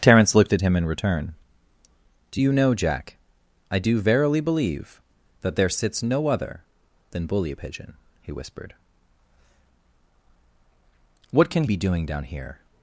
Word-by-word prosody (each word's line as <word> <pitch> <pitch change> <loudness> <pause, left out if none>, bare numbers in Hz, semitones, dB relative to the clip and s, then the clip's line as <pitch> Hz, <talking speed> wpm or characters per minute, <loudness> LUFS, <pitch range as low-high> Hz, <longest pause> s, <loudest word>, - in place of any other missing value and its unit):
Terence 115 -5 +8
looked 105 -1 +6
at 100 - +2
him 95 -2 +2
in 85 -1 0
return. 80 -1 -3 1.0
"Do - - -3
you 135 0 +3
know, 135 -2 +4
Jack, 80 - -4 0.5
I 95 - -1
do 110 +4 0
verily 145 +9 +3
believe 150 - -3 0.4
that - - -4
there - - +2
sits - - -2
no 135 +6 -1
other 145 - -4 0.5
than 85 -2 -6
Bully 90 -6 -3
Pigeon," - - -13 0.2
he - - -14
whispered. - - -13 2.6
"What 160 +7 +4
can 165 -3 +1
be 105 -6 0
doing 90 -3 -2
down 75 -2 -7
here?" 70 -3 -13
100 Hz, 140 wpm, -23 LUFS, 85-135 Hz, 2.6 s, Terence